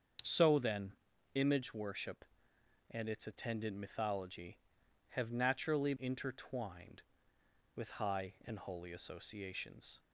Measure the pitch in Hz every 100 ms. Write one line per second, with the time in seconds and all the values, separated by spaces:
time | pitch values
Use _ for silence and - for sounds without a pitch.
0 | _ - - - 165 147 120 104 98 -
1 | _ _ _ 135 139 143 123 110 104 98
2 | - - - _ _ _ _ _ _ 117
3 | 110 107 - - 123 113 110 98 101 -
4 | 107 98 92 87 87 - _ _ _ _
5 | _ - 117 117 127 131 - 151 143 135
6 | 131 127 135 - - 127 104 87 82 -
7 | _ _ _ _ _ _ _ - 113 -
8 | 104 98 95 - - 107 - 90 87 87
9 | - 85 - 107 95 92 - 95 - -
10 | _